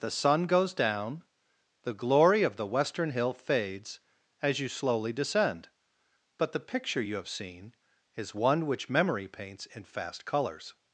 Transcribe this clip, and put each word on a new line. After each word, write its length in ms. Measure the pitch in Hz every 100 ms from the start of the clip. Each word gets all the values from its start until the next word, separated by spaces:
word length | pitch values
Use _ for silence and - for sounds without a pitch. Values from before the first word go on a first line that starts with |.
The 80 | 113
sun 380 | - 143 156 175
goes 260 | 180 185
down, 500 | - 117 104 107 160 _ _ _ _ _ _
the 100 | -
glory 480 | 101 120 139 170 214
of 140 | 160
the 100 | 104
western 460 | 104 123 143 - 165
hill 220 | 123 123
fades 680 | 123 - 135 101 98 110 - _ _ _ _
as 180 | 143 143
you 80 | 131
slowly 460 | - 131 117 113
descend; 560 | 117 139 208 185 87 - _ _ _ _ _ _ _
but 140 | 160
the 60 | -
picture 440 | - 254 - -
you 140 | 104 104
have 120 | 90
seen 480 | - 95 90 101 _ _ _ _ -
is 180 | 101
one 320 | 107 120 156 156
which 220 | 123 -
memory 400 | 135 185 110 95
paints 380 | - 98 98 -
in 180 | 113
fast 400 | 98 - 87 -
colors. 500 | - 147 117 78 - - _